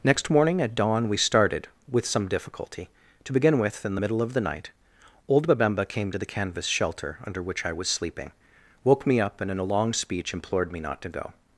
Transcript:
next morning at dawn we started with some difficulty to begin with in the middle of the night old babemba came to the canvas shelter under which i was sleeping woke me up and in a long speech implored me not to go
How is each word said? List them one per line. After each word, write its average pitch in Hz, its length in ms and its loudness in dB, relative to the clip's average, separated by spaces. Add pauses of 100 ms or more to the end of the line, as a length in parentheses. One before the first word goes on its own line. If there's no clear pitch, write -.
next - 280 2
morning 160 300 4
at 113 120 -2
dawn 110 360 2
we 104 80 0
started 92 500 2 (200)
with 120 200 0
some 101 200 -2
difficulty - 640 -6 (360)
to - 80 -8
begin 139 260 4
with 104 260 -2
in 98 80 -2
the 98 80 -2
middle 110 240 0
of 120 100 -4
the 127 80 0
night 78 300 -4 (560)
old 147 220 4
babemba 110 400 2
came 101 260 -4
to 95 80 -6
the 95 160 -8
canvas 90 320 -4
shelter - 520 -4 (100)
under 92 160 -8
which 90 200 -6
i 85 80 -4
was 87 160 -6
sleeping 73 440 -6 (520)
woke 135 220 6
me 127 140 4
up 101 200 -2
and 98 120 -4
in 95 80 -2
a 95 120 -2
long 110 220 2
speech - 400 -4
implored 87 380 -2
me 87 80 -8
not 73 220 -8
to 92 80 -10
go - 240 -10 (240)